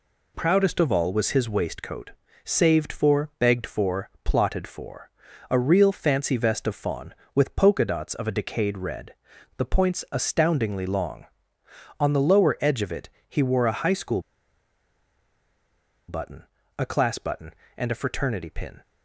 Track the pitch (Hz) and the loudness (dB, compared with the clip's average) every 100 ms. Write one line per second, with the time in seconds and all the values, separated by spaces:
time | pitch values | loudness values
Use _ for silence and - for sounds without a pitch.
0 | _ _ _ - 165 190 185 - 156 92 | _ _ _ -6 0 2 2 0 2 2
1 | 85 104 - 139 113 104 85 - - 60 | 2 0 0 -2 0 -2 -2 -6 -10 -10
2 | - - _ _ - - 165 160 151 - | -12 -20 _ _ -6 2 4 4 0 0
3 | 147 143 151 _ 120 120 - - 98 92 | 2 2 0 _ 2 2 -2 -2 -2 -2
4 | - _ - 127 101 - 87 - 58 50 | -8 _ 0 2 0 -2 -10 -12 -12 -14
5 | - _ - - - 127 127 190 196 - | -20 _ -20 -20 -2 0 4 6 6 2
6 | 151 139 - 120 117 107 110 - 98 64 | -2 0 0 0 0 0 -4 -4 -6 -6
7 | 76 - _ - 135 - 196 202 101 85 | -10 -18 _ 0 0 4 4 4 -2 -2
8 | 78 - 110 104 - - 104 101 90 60 | -6 -6 -4 -4 -4 -2 -2 -2 -6 -8
9 | - - _ - - - 127 - 185 180 | -12 -20 _ -20 -20 -8 0 2 2 -2
10 | - 135 - - 160 156 110 98 92 98 | -6 -6 -2 0 2 2 -2 -2 -2 -2
11 | 82 57 - _ _ _ _ - - - | -2 -8 -18 _ _ _ _ -20 -20 -2
12 | 147 143 143 202 175 - 147 127 98 82 | 2 2 4 4 4 2 -2 0 -4 -6
13 | - _ _ - 127 127 120 110 165 190 | -10 _ _ -2 0 2 0 0 -2 -2
14 | - 104 - _ _ _ _ _ _ _ | -2 -4 -4 _ _ _ _ _ _ _
15 | _ _ _ _ _ _ _ _ _ _ | _ _ _ _ _ _ _ _ _ _
16 | - 85 - 69 - _ _ - 131 - | -10 -10 -8 -14 -20 _ _ -8 -4 0
17 | 120 - 80 76 80 _ _ - 120 117 | 0 -2 -8 -8 -10 _ _ -8 -6 -4
18 | 131 - 135 104 82 - 73 - _ _ | -4 -2 -2 -4 -6 -6 -8 -12 _ _